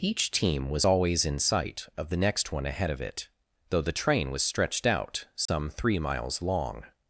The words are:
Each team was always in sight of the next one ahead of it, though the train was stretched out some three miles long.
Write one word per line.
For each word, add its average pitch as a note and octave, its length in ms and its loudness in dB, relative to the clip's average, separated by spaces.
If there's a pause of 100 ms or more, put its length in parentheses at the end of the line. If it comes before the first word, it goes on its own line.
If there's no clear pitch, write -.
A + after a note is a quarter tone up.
Each G#3 280 0
team C#2+ 400 2
was D2+ 160 2
always F2+ 400 4
in D2 140 0
sight - 580 -2
of D#2 120 -6
the F2 60 0
next F#2+ 380 0
one C#2+ 120 -2
ahead D2 240 -2
of C2+ 140 -2
it, - 280 -8 (400)
though E2+ 120 2
the D#2 220 -2
train G#2+ 260 2
was C2+ 140 -2
stretched - 420 -2
out - 480 0
some D2+ 360 -2
three G#2+ 300 0
miles C2+ 420 -2
long. E2+ 420 -2 (260)